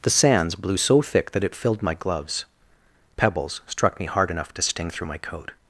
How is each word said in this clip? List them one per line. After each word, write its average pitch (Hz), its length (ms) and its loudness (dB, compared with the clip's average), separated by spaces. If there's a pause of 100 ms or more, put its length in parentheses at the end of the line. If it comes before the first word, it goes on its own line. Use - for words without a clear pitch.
The 120 60 2
sands 92 460 4
blew 95 220 -2
so 135 260 6
thick - 320 0
that 98 120 0
it 92 120 -4
filled 110 260 -2
my 87 120 0
gloves, 82 520 -4 (680)
pebbles 82 500 -2
struck - 340 0
me 87 60 -4
hard 92 240 0
enough 82 240 -6
to - 80 -8
sting - 280 -4
through 85 180 -8
my 76 120 -8
coat. - 340 -12 (180)